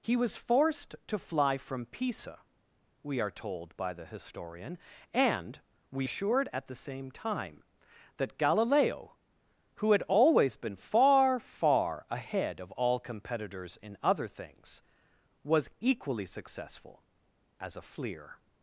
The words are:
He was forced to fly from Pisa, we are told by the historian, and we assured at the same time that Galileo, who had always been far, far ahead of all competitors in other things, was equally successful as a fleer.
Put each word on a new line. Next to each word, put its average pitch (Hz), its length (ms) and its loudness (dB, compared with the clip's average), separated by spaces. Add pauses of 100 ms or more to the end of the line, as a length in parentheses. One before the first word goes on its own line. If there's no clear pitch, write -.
He 233 140 0
was 233 200 0
forced 294 600 0 (120)
to 208 120 -4
fly 139 380 0
from 123 280 -6
Pisa, - 540 -6 (640)
we 139 160 -2
are 104 120 0
told 87 460 -8
by 92 160 -2
the 85 120 -10
historian, 95 720 -10 (360)
and 131 480 0 (300)
we 135 180 -2
assured 226 500 0
at 131 140 -6
the 127 80 -10
same 135 360 -10
time 117 520 -6 (540)
that 131 220 -2
Galileo, 185 800 2 (580)
who 214 180 4
had 202 100 6
always 214 540 6
been 107 180 -6
far, 262 640 4
far 98 720 0
ahead 120 480 -4
of 92 140 -12
all 123 260 2
competitors 101 840 -8
in 101 220 -12
other 156 240 0
things, - 560 -16 (600)
was 151 340 0
equally 131 480 -2
successful - 760 -14 (560)
as 92 160 -8
a 87 40 -8
fleer. 82 600 -10 (220)